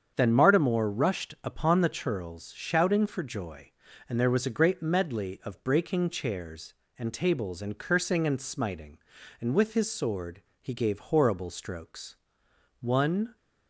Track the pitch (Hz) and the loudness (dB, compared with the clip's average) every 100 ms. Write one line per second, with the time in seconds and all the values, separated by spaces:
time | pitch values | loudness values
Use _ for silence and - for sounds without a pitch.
0 | _ - 120 117 165 196 139 117 107 101 | _ 2 4 8 8 8 4 2 0 2
1 | 160 190 - - 123 - 160 180 170 - | 0 0 -10 -10 -10 -2 2 2 2 -2
2 | - 98 85 85 - - - 165 185 208 | -4 -4 -6 -12 -16 -14 -4 0 2 2
3 | 208 - 139 104 85 71 - _ - - | 0 -4 -6 -6 -8 -12 -20 _ -20 -20
4 | - 117 127 123 131 110 165 185 160 180 | -6 0 2 2 -2 2 2 2 -2 0
5 | 175 113 98 98 - - 127 147 170 180 | 0 -4 -6 -8 -12 -8 0 0 2 -2
6 | 175 - 127 92 82 82 - _ _ - | -2 -2 -4 -4 -8 -14 -18 _ _ -6
7 | 117 - 180 151 101 87 101 104 - 180 | -6 -2 0 0 -2 -4 -6 -8 0 0
8 | - 175 160 131 - - 110 85 76 73 | 2 0 0 -2 -4 -4 -4 -4 -12 -20
9 | _ - - - 117 147 220 226 214 - | _ -20 -20 -6 0 2 2 0 -2 -2
10 | 131 98 87 90 _ _ - 123 113 98 | -2 -2 -6 -12 _ _ -10 -2 0 -2
11 | - 156 127 90 90 - - 87 - - | 0 4 4 2 -6 -8 -10 -10 -10 -16
12 | - _ _ _ _ _ _ _ 120 131 | -16 _ _ _ _ _ _ _ 0 2
13 | 147 185 226 _ _ _ | 2 0 -4 _ _ _